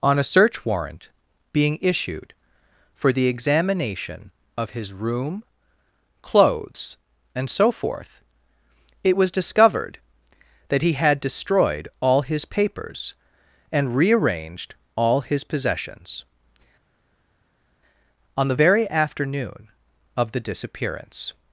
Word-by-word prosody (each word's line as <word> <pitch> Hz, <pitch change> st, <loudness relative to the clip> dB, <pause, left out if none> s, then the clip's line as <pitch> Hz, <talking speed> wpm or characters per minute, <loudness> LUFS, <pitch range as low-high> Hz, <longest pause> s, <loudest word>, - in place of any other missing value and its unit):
On 140 Hz, 0 st, +4 dB
a 140 Hz, -, +3 dB
search 200 Hz, -, +5 dB
warrant -, -, -5 dB, 0.4 s
being 150 Hz, 0 st, +2 dB
issued 180 Hz, -2 st, -2 dB, 0.6 s
for 135 Hz, -, +1 dB
the 130 Hz, 0 st, +1 dB
examination 145 Hz, -, -1 dB, 0.3 s
of 115 Hz, -2 st, -4 dB
his 110 Hz, -4 st, -7 dB
room, 120 Hz, -, -5 dB, 0.8 s
clothes, 445 Hz, -4 st, +2 dB, 0.4 s
and 130 Hz, +1 st, -3 dB
so 210 Hz, -, +4 dB
forth, 230 Hz, -, -8 dB, 0.8 s
it 185 Hz, -1 st, +4 dB
was 190 Hz, -1 st, +3 dB
discovered 195 Hz, +4 st, +4 dB, 0.7 s
that 140 Hz, -, +1 dB
he 170 Hz, 0 st, +2 dB
had 145 Hz, 0 st, +3 dB
destroyed 190 Hz, +8 st, +1 dB
all 130 Hz, +2 st, +3 dB
his 150 Hz, +1 st, -2 dB
papers, 210 Hz, -, -3 dB, 0.6 s
and 140 Hz, -5 st, 0 dB
rearranged 120 Hz, -, +1 dB, 0.2 s
all 115 Hz, +4 st, +2 dB
his 140 Hz, +2 st, -1 dB
possessions, 140 Hz, -4 st, -3 dB, 2.1 s
on 135 Hz, 0 st, +1 dB
the 130 Hz, -, 0 dB
very 195 Hz, -, +4 dB
afternoon 140 Hz, -, -3 dB, 0.4 s
of 120 Hz, -2 st, -1 dB
the 125 Hz, -, -3 dB
disappearance. 115 Hz, -, -4 dB
145 Hz, 105 wpm, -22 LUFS, 125-185 Hz, 2.1 s, search